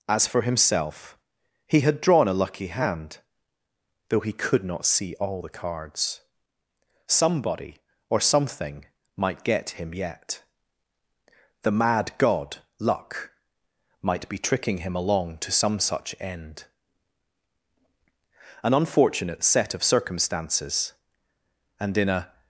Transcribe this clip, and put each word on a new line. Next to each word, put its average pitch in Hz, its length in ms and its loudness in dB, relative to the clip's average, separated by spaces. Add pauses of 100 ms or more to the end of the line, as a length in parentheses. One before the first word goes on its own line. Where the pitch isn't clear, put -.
As 107 200 2
for 123 140 2
himself, 101 760 0 (500)
he 156 140 4
had 147 200 2
drawn 160 260 6
a 95 60 2
lucky 92 340 -2
hand, 85 520 -4 (880)
though 113 120 2
he 107 120 -4
could 104 320 0
not 90 220 -4
see - 340 -2
all 98 220 -4
the 85 100 -10
cards. - 720 -8 (840)
Somebody 104 720 0 (300)
or 110 100 4
something 80 680 0 (300)
might 95 280 -4
get - 280 0
him 82 220 -8
yet. - 500 -8 (1160)
The 107 100 2
mad 113 460 2
god, 90 400 2 (200)
Luck, - 540 -4 (680)
might 90 260 -2
be 101 100 -8
tricking 110 400 -2
him 90 180 -6
along 90 420 0
to - 140 -8
some 107 280 0
such - 400 -4
end. 82 460 -10 (2000)
An 120 120 4
unfortunate 135 680 2
set - 300 2
of 87 80 -6
circumstances, 85 1120 0 (840)
and 101 180 -2
in 98 120 4
a 90 260 -2 (140)